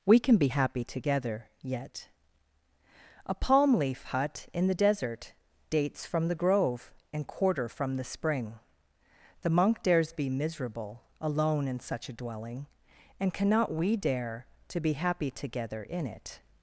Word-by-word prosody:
We 215 +5 +10
can 245 -1 +7
be 145 -7 +4
happy 130 -2 0
together 125 -4 -2
yet. 130 0 -7 1.2
A - - -1
palm 270 -1 +6
leaf 135 -6 -2
hut 145 +3 -3
in 175 +2 +2
the 190 - +2
desert, 180 - +1 0.4
dates 150 -2 0
from 165 -1 0
the 175 - 0
grove, 175 -8 +2 0.2
and 150 -1 -4
quarter 185 -11 0
from 135 +2 -3
the 130 - -4
spring 125 -7 -3 0.9
the 170 - 0
monk 185 +7 +4
dares 165 -3 +4
be 145 -5 -2
miserable 125 -6 -4 0.2
alone 155 -1 +1
in 125 -1 -3
such 120 - -7
a - - -8
dwelling, 120 +3 -8 0.5
and 190 -2 +1
cannot 215 +3 +3
we 175 +8 +2
dare 125 - -2 0.2
to 175 - -3
be 155 -1 +2
happy 165 -2 -1
together 115 -5 -6
in 170 +3 -4
it? 110 - -12
145 Hz, 150 wpm, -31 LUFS, 125-175 Hz, 1.2 s, We